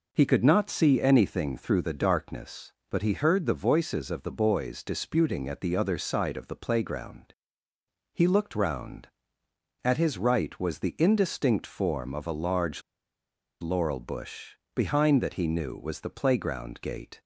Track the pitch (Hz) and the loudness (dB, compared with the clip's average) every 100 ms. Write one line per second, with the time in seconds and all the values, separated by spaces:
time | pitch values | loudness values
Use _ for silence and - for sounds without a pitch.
0 | _ - 143 113 123 190 - - 151 135 | _ 0 4 6 6 4 2 2 4 4
1 | 131 135 95 92 73 82 - 98 80 71 | 6 6 6 0 -4 -4 0 0 0 -2
2 | 98 87 - 58 57 - - _ _ 95 | 0 0 -2 -12 -12 -16 -18 _ _ -2
3 | 104 95 151 196 147 76 101 156 160 85 | -2 0 2 2 0 0 2 0 0 -6
4 | 65 78 82 67 107 92 62 58 - 85 | -4 -6 -6 0 0 0 -4 -10 -6 -6
5 | - 160 160 85 67 71 90 92 98 85 | -2 0 2 0 -4 -4 -2 0 0 -2
6 | - 117 85 67 - - - 117 98 65 | -2 -2 -2 -4 -10 -10 -2 -2 -2 -6
7 | 55 - - - _ _ _ _ _ _ | -8 -16 -20 -20 _ _ _ _ _ _
8 | _ - 175 190 208 104 90 67 55 55 | _ 0 2 2 0 0 0 0 -8 -14
9 | - _ _ _ _ _ _ _ 123 127 | -16 _ _ _ _ _ _ _ -2 2
10 | 165 117 113 120 78 - 90 78 95 - | 0 0 0 2 0 -2 -4 0 -4 2
11 | 170 214 185 - 131 104 - - 95 73 | 2 4 0 0 2 2 -2 -2 -2 0
12 | 62 73 80 78 85 92 87 73 - _ | -4 -6 -4 -2 0 0 0 -4 -16 _
13 | _ _ _ _ _ _ 82 90 80 67 | _ _ _ _ _ _ -2 0 0 -2
14 | 60 64 58 - - - _ - 95 147 | -4 -8 -8 -14 -18 -20 _ -4 0 2
15 | 151 143 85 - 82 82 71 52 73 80 | 4 4 2 0 0 0 -2 -6 -8 -6
16 | 85 - 135 123 80 64 58 58 - 58 | -8 -2 0 2 0 -4 -8 -8 -8 -8
17 | 57 - | -10 -18